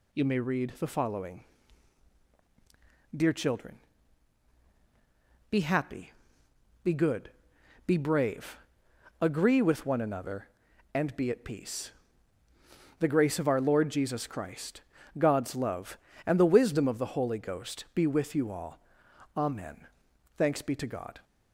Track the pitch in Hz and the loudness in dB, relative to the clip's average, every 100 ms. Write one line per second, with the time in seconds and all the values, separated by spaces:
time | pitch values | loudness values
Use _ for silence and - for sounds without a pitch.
0 | _ - 139 131 123 131 123 - 165 - | _ -2 0 0 -2 -2 -4 -6 -6 -2
1 | 120 104 92 90 - _ _ - _ _ | -2 -4 -8 -12 -20 _ _ -20 _ _
2 | _ _ _ _ _ _ _ _ _ _ | _ _ _ _ _ _ _ _ _ _
3 | _ 151 160 156 147 117 - - _ _ | _ 0 2 2 -2 -2 -8 -20 _ _
4 | _ _ _ _ _ _ _ _ _ _ | _ _ _ _ _ _ _ _ _ _
5 | _ _ _ _ _ 214 151 175 - - | _ _ _ _ _ 0 2 0 -2 -14
6 | - - _ _ _ _ _ _ 180 151 | -16 -20 _ _ _ _ _ _ -2 2
7 | 160 107 - - _ _ _ - - 175 | 0 0 -8 -20 _ _ _ -10 0 0
8 | 143 156 120 - - - _ _ _ _ | 2 2 2 -2 -14 -20 _ _ _ _
9 | - _ 165 147 208 262 185 147 139 127 | -20 _ 0 2 4 4 4 2 0 -2
10 | 107 95 90 98 - _ _ _ _ 139 | -2 -6 -8 -10 -12 _ _ _ _ -4
11 | 151 123 123 117 - 104 - - - - | -4 -2 -4 -4 -8 -12 -10 -12 -12 -18
12 | _ _ _ _ _ _ _ - - _ | _ _ _ _ _ _ _ -20 -20 _
13 | 156 151 151 - 143 135 135 147 151 143 | 2 4 4 2 2 2 4 4 2 0
14 | 131 120 - - 95 101 - - _ - | -2 -4 -8 -10 -10 -12 -14 -16 _ -20
15 | - 147 156 139 120 127 123 90 95 - | -18 2 4 4 0 -4 -4 -4 -8 -18
16 | _ - - 175 175 202 247 151 135 117 | _ -10 0 4 8 8 6 2 0 0
17 | 123 - 123 110 95 90 113 - - - | -4 -2 -2 -4 -6 -8 -10 -14 -6 0
18 | 160 147 139 156 113 92 82 - _ _ | 2 0 0 -4 -4 -6 -10 -14 _ _
19 | _ - - - 147 120 78 73 - _ | _ -20 -8 -2 -2 -2 -10 -14 -20 _
20 | _ _ _ - 151 143 - 139 123 92 | _ _ _ 0 0 0 -4 -4 -6 -8
21 | 90 - _ _ _ | -12 -16 _ _ _